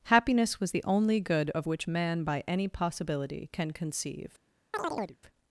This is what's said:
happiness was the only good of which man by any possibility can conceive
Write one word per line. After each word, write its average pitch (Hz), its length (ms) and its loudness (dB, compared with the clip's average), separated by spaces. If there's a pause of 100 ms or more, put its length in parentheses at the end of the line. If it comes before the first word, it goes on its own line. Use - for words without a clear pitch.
happiness 233 540 6
was 185 140 -2
the - 140 -2
only 214 360 4
good 156 340 2
of 160 140 -2
which 160 200 -4
man 170 360 0
by 147 240 -2
any 190 200 -2
possibility 151 840 -4
can 156 180 -4
conceive 147 580 -8 (1200)